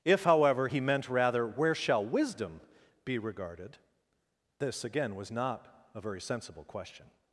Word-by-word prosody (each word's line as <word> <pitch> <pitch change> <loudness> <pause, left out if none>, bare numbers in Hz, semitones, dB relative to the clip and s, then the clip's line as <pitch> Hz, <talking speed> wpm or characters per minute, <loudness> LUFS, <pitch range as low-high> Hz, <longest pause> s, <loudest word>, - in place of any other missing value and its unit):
If 195 +4 +5
however 145 -6 +6
he 135 +2 -1
meant 135 0 +1
rather 125 -1 +2
"Where 155 +9 +1
shall 160 0 +2
wisdom 210 - -2 0.4
be 130 -2 -2
regarded?" 100 -6 -10 0.8
this, - - -4
again, 135 -9 -3
was 100 +2 -10
not 125 +2 -6
a 110 - -12
very 100 -4 -8
sensible - - -7
question. - - -13
130 Hz, 145 wpm, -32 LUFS, 110-145 Hz, 0.8 s, however